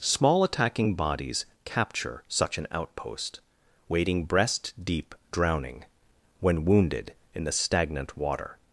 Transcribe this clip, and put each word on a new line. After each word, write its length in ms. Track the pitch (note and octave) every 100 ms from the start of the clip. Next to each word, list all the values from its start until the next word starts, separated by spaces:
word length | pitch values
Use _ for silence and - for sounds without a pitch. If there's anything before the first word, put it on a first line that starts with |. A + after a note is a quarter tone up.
Small 400 | - - C#3 F3+
attacking 520 | F#3+ - A#2+ - A2
bodies 500 | F2+ D2+ C#2 C2+ A#1 - _
capture 600 | - A#2+ A2 - - B1 _
such 300 | - E2 -
an 80 | D#2
outpost, 680 | E2 D#2+ - - G#1+ - - _ _ _ _ _
wading 380 | E2+ F2 F2+ D#2+
breast 460 | F2+ A2 - - -
deep 320 | F2+ D#2+ - - _
drowning 500 | - E2+ D#2+ B1+ A#1+ - _ _ _ _ _
when 260 | F#2 E2+
wounded 500 | D#2+ G2+ F2 B1+ - - _
in 80 | -
the 80 | D#2
stagnant 680 | - - F2+ D#2+ D2 C#2 -
water. 420 | D2 C#2 - - _